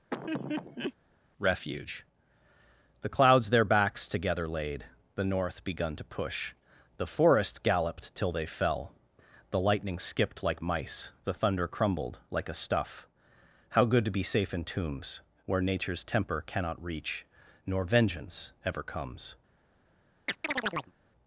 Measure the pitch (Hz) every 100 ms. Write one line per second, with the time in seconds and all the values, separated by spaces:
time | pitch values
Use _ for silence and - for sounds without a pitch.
0 | _ - - 320 - 302 - - 285 _
1 | _ _ _ _ 98 90 76 69 - -
2 | - _ _ _ _ _ _ _ _ _
3 | 107 - 131 131 104 117 98 107 101 -
4 | - 104 90 85 80 80 76 71 - -
5 | _ - 98 95 90 - - 82 82 80
6 | - - 73 - - - _ - _ -
7 | 87 - 165 120 98 - 110 90 82 -
8 | - - 92 82 78 - 87 71 69 -
9 | _ _ - - _ 95 95 104 98 87
10 | - - 104 - 90 80 85 85 67 -
11 | - _ - 92 107 95 87 - 107 85
12 | 64 - _ 85 - 87 - 87 - -
13 | - _ _ _ _ _ _ - 117 123
14 | 107 95 92 113 95 90 85 - 82 67
15 | - - _ _ - 95 92 95 - 87
16 | - 113 95 80 - 101 85 80 87 80
17 | - - - _ - _ - 95 90 120
18 | 110 82 87 - - _ 92 85 - -
19 | 67 58 - - _ _ _ _ _ _
20 | _ _ - - 320 269 220 170 - _
21 | _ _